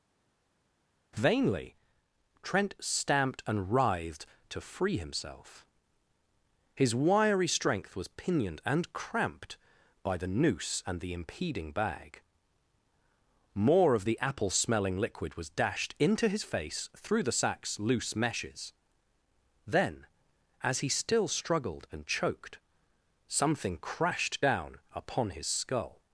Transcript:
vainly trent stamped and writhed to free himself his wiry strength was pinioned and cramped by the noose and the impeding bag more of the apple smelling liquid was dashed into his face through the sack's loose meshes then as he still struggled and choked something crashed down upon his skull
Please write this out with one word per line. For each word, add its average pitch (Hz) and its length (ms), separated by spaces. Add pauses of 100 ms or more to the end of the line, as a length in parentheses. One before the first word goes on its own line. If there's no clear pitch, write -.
(1120)
vainly 127 600 (680)
trent 196 380
stamped - 680
and 101 260
writhed 92 540 (240)
to 90 100
free 185 360
himself - 680 (1080)
his 123 200
wiry 190 520
strength - 480
was 92 140
pinioned 107 580
and 147 260
cramped - 640 (460)
by 92 160
the 90 100
noose 117 580
and 90 140
the 90 120
impeding 87 580
bag - 500 (1300)
more 143 400
of 104 120
the 113 160
apple 131 280
smelling 98 480
liquid 95 400
was 85 140
dashed - 480
into 214 300
his 208 140
face - 540
through 214 260
the 120 100
sack's - 460
loose 107 380
meshes 110 560 (960)
then 104 400 (560)
as 127 160
he 120 100
still 214 400
struggled 113 640
and 76 140
choked - 500 (720)
something 139 480
crashed - 640
down 85 400 (160)
upon 101 380
his - 160
skull - 540 (120)